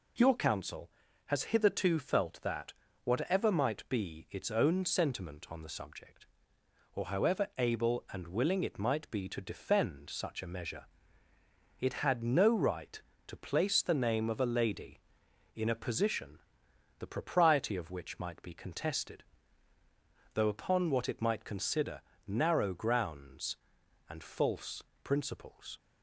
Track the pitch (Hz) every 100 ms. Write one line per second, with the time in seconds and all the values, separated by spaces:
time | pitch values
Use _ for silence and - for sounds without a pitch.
0 | _ - 247 240 139 101 - 80 82 _
1 | _ _ - 143 - 220 208 196 180 160
2 | - 127 85 - 98 78 - - _ _
3 | - 123 143 196 220 175 127 104 - 123
4 | 92 80 - 95 - 113 143 185 185 -
5 | 156 - 87 73 - 82 78 - 76 -
6 | - - - _ _ _ _ _ _ -
7 | 90 98 135 185 101 - 123 117 117 120
8 | - 95 82 95 147 190 120 - 110 151
9 | - 107 95 - 95 - - 208 117 71
10 | 71 - - - 90 90 87 - - _
11 | _ _ _ _ _ _ _ _ 131 -
12 | 147 123 117 135 214 226 131 82 80 -
13 | _ _ - - - 147 196 - - 151
14 | 120 110 110 113 123 120 117 101 - -
15 | _ _ _ _ _ - 110 113 - 120
16 | 208 - 73 76 _ _ _ _ _ _
17 | 92 - - - 165 151 - 95 82 90
18 | - - 87 82 - 82 95 - 160 139
19 | - 90 - _ _ _ _ _ _ _
20 | _ _ _ - 107 104 - 185 175 135
21 | 117 113 113 110 - 98 - 156 143 76
22 | _ _ - 107 160 156 101 87 110 120
23 | 92 73 69 67 - - _ _ _ _
24 | _ 80 - - 139 98 - - - _
25 | - 143 - - 71 - - - _ _